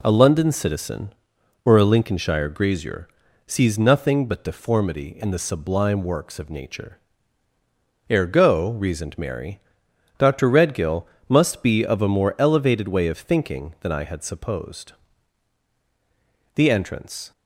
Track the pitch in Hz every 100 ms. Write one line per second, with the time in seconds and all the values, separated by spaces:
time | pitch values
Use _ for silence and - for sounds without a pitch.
0 | 113 107 135 156 160 143 87 73 - -
1 | 104 _ _ _ _ _ 123 110 101 113
2 | 110 87 - 78 73 82 98 90 76 50
3 | 82 _ _ _ - - 120 104 113 143
4 | - 139 123 98 - - - 110 98 73
5 | 73 - 104 92 - 85 73 95 101 101
6 | 90 82 - - 78 76 65 - 58 -
7 | _ _ _ _ _ _ _ _ _ _
8 | _ 107 90 160 180 85 92 113 95 82
9 | 76 - 73 60 73 101 _ _ _ _
10 | _ _ 135 135 131 139 165 131 80 85
11 | - _ _ 135 175 - 120 110 110 107
12 | 101 101 98 - 147 156 135 113 98 92
13 | 85 78 - 170 - 67 73 - 90 76
14 | 78 78 - 85 - 95 - - - _
15 | _ _ _ _ _ _ _ _ _ _
16 | _ _ _ _ _ - 151 107 90 -
17 | - - - _